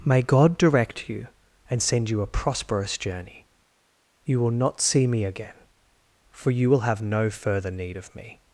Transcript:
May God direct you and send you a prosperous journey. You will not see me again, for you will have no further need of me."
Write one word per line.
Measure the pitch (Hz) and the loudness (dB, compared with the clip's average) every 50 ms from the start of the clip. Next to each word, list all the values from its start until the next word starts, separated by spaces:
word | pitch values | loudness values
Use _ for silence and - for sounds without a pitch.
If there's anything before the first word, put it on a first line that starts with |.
| - | 2
May | 147 131 131 123 | 4 2 2 4
God | - 135 131 147 170 170 | 4 6 6 6 6 6
direct | - 175 165 147 127 113 - - - - - | 4 4 4 4 4 2 0 -6 -14 -12 -10
you | 113 104 113 - _ _ _ _ _ _ _ - | -12 -12 -12 -14 _ _ _ _ _ _ _ -6
and | 123 117 | -4 -2
send | - - 131 120 117 110 | -2 0 0 0 0 0
you | 110 104 | -2 -2
a | 101 | -2
prosperous | - - - - 151 120 - - - 110 98 98 98 - | -2 -4 -2 -2 -2 -4 -4 -6 -4 -4 -4 -2 -4 -8
journey. | - - 101 90 90 87 - - - _ _ _ _ _ _ _ _ _ _ _ _ _ _ _ _ _ | -8 -6 -8 -8 -8 -12 -14 -20 -20 _ _ _ _ _ _ _ _ _ _ _ _ _ _ _ _ _
You | - 131 123 | -2 0 0
will | 120 117 | 2 0
not | 117 120 127 139 - - | 2 0 0 -2 -2 -2
see | - - - 147 131 | -2 2 2 2 2
me | 123 120 113 104 | 2 0 0 -2
again, | 95 95 - - - - - _ _ _ _ _ _ _ _ _ _ _ _ _ _ | -4 -6 -10 -14 -16 -18 -20 _ _ _ _ _ _ _ _ _ _ _ _ _ _
for | _ - - 139 | _ -4 -2 -2
you | 123 123 127 123 | 0 2 4 4
will | 139 131 | 4 2
have | 110 120 110 104 | 2 -2 -2 -2
no | 110 104 107 107 110 110 | -4 -2 0 0 0 -2
further | - - - 107 98 98 92 95 | -4 -4 -4 -2 -2 -2 -4 -6
need | 92 92 90 90 92 | -8 -8 -10 -10 -10
of | 95 87 - _ | -12 -14 -16 _
me." | 110 95 110 - _ _ _ | -20 -20 -20 -20 _ _ _